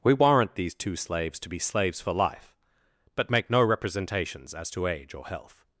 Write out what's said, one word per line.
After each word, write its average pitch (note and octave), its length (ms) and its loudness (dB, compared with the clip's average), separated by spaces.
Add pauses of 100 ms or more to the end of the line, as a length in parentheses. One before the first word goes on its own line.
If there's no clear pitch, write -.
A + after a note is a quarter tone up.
We C3 120 6
warrant C3+ 400 4
these F2+ 180 -2
two F#2+ 220 -6
slaves E2 460 -4
to - 80 -14
be E2+ 100 -8
slaves F#2+ 420 -2
for G2 100 -4
life, F2+ 440 -2 (600)
but - 140 -4
make A#2 220 0
no B2 100 4
representations F#2+ 920 -2
as E2 160 -10
to F2+ 160 -4
age C#2+ 260 -6
or C#2 140 -14
health. - 360 -12 (160)